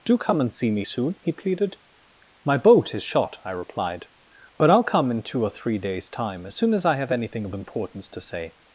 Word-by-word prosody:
"Do 240 Hz, +1 st, +4 dB
come 160 Hz, -, +1 dB
and 120 Hz, -3 st, 0 dB
see 115 Hz, +2 st, 0 dB
me 105 Hz, -1 st, -1 dB
soon," 125 Hz, -, -2 dB
he 165 Hz, -, -2 dB
pleaded. 190 Hz, +3 st, -2 dB, 0.7 s
"My -, -, +3 dB
boat -, -, +7 dB
is -, -, -4 dB
shot," -, -, 0 dB
I -, -, -8 dB
replied; 90 Hz, -2 st, -6 dB, 0.5 s
"but 155 Hz, +2 st, +6 dB
I'll 225 Hz, +5 st, +7 dB
come 135 Hz, -6 st, +2 dB
in 115 Hz, -2 st, -3 dB
two 125 Hz, 0 st, -3 dB
or 105 Hz, -, 0 dB
three 115 Hz, 0 st, -3 dB
days' 95 Hz, -2 st, -4 dB
time, 95 Hz, -6 st, -6 dB
as 100 Hz, -, -9 dB
soon 230 Hz, -1 st, +2 dB
as 200 Hz, -4 st, +1 dB
I 165 Hz, -3 st, +5 dB
have 135 Hz, -1 st, -4 dB
anything 115 Hz, -3 st, -2 dB
of 100 Hz, +1 st, -8 dB
importance 95 Hz, -1 st, -7 dB
to -, -, -11 dB
say... 85 Hz, -1 st, -6 dB
120 Hz, 225 wpm, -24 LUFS, 100-165 Hz, 0.7 s, boat